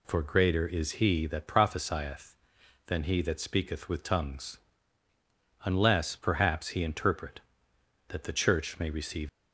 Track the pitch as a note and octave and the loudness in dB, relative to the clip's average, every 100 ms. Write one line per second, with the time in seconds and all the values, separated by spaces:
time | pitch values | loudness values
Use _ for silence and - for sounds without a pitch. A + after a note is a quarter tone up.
0 | - E2+ D#2 F#2+ F#2 E2 E2 F2 D#2 - | -2 -2 2 4 4 4 0 -2 -4 2
1 | G#2+ E2 D#2 D#2 - A2 G#2 - - D#2+ | 2 2 0 -4 2 4 4 2 -4 -4
2 | C#2+ C#2 - _ _ _ - _ - E2+ | -4 -10 -16 _ _ _ -20 _ -4 -2
3 | D2+ F2+ E2 D#2 - G2 F2+ D#2+ - E2 | 0 0 0 -4 -2 -2 -2 -8 -4 -6
4 | - F#2 D2 C2+ - - _ _ _ _ | 0 0 0 -8 -14 -16 _ _ _ _
5 | _ _ _ _ _ _ - F#2 A2 F#2 | _ _ _ _ _ _ -2 4 6 4
6 | - - - E2 F#2+ D#2+ - F2+ E2 D#2 | 0 -4 -2 2 2 2 -6 -4 -4 0
7 | G2+ F2 D#2+ - _ _ _ _ _ _ | 0 0 -8 -16 _ _ _ _ _ _
8 | _ E2 - - - E2+ - - D#2+ D#2 | _ -8 -6 0 2 2 -2 -6 -4 -4
9 | - D#2+ D2+ _ _ | -6 -6 -8 _ _